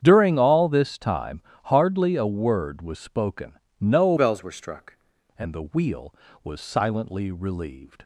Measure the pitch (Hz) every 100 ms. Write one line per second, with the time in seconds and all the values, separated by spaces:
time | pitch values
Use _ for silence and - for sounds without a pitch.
0 | 156 208 196 151 127 156 170 143 139 -
1 | 117 82 58 76 _ _ - 135 180 190
2 | 180 170 107 101 117 104 73 73 85 78
3 | - - 104 - 62 _ _ _ 104 147
4 | 185 165 123 107 92 - - 76 - _
5 | _ _ _ - 98 80 76 160 165 71
6 | 69 _ - - - 151 - 190 208 220
7 | - 95 101 87 95 90 78 65 67 _